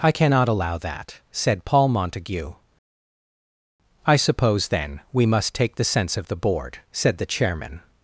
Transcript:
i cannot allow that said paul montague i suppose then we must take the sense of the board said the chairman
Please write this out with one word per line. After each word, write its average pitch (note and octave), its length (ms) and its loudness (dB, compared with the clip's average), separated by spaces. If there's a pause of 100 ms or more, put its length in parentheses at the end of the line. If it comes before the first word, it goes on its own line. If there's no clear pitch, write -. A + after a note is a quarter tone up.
i C3 80 4
cannot C#3 380 4
allow E2+ 300 -2
that - 420 -12 (100)
said G2+ 340 -2
paul C#3 260 4
montague F2+ 640 -4 (1500)
i D3+ 100 6
suppose - 520 2
then D2 320 -4 (120)
we B2 140 2
must A2 280 0
take - 220 -2
the A#2 80 -2
sense G2 320 -2
of G2 120 -6
the G2 80 -4
board F2 420 -2 (140)
said - 260 0
the G2+ 80 -4
chairman E2 560 -4 (220)